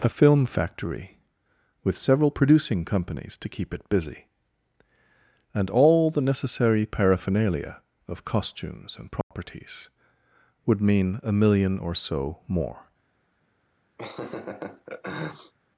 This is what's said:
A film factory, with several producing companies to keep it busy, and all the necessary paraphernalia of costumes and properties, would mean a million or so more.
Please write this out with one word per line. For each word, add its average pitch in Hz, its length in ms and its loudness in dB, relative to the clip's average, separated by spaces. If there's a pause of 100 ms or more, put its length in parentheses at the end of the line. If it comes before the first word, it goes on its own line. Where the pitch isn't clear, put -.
A - 60 4
film 147 380 6
factory, - 720 -6 (680)
with 92 140 0
several 143 340 4
producing 139 560 2
companies - 540 -6
to - 100 -10
keep - 240 -6
it - 160 -12
busy, 80 400 -2 (1300)
and 98 160 -2
all 160 400 4
the 160 100 -2
necessary 123 640 0
paraphernalia 95 960 0 (260)
of - 200 -12
costumes - 720 -6
and - 120 -16
properties, - 760 -12 (760)
would 104 160 2
mean 101 400 2
a 107 100 -2
million 101 460 4
or 85 160 -6
so 78 520 -4
more. 82 420 -4 (3000)